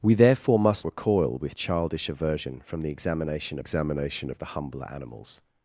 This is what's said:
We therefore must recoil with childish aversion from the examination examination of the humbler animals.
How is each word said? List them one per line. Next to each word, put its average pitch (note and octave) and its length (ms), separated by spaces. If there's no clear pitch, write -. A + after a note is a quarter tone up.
We A2 120
therefore A#2+ 420
must G#2 300
recoil D#2+ 540
with C#2+ 160
childish E2+ 560
aversion D2+ 500
from E2 220
the D2+ 80
examination D#2 680
examination D2 720
of C2 100
the - 80
humbler C2+ 440
animals. A#1 500